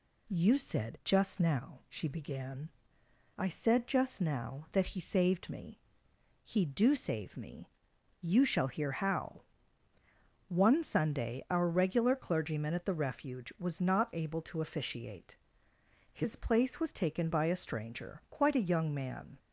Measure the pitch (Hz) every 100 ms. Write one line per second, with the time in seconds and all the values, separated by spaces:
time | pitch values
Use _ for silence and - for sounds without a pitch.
0 | _ _ _ 180 180 277 - 139 113 -
1 | - 190 196 - 165 135 - - _ -
2 | 151 156 151 135 131 135 151 _ _ _
3 | _ _ _ - 190 - 226 240 240 262
4 | 262 - 165 135 120 135 156 196 185 190
5 | - 185 180 180 - - - - _ _
6 | _ _ _ _ - 214 160 135 233 285
7 | - 113 92 - 85 69 - _ _ _
8 | _ _ 165 202 277 - 135 - 143 -
9 | 196 170 - - _ _ _ _ _ _
10 | _ _ _ _ _ 175 202 311 320 175
11 | 156 143 117 123 - 180 175 170 190 233
12 | 233 262 - 160 151 151 151 175 - 165
13 | 139 - 143 127 120 - 175 - 180 190
14 | 233 160 156 160 - 160 156 156 - 120
15 | 113 95 - - _ _ _ _ _ _
16 | _ - 185 - - 226 254 - 330 -
17 | 165 - 165 156 160 180 - 117 113 117
18 | 107 - _ - 294 277 175 170 160 143
19 | 131 117 - - _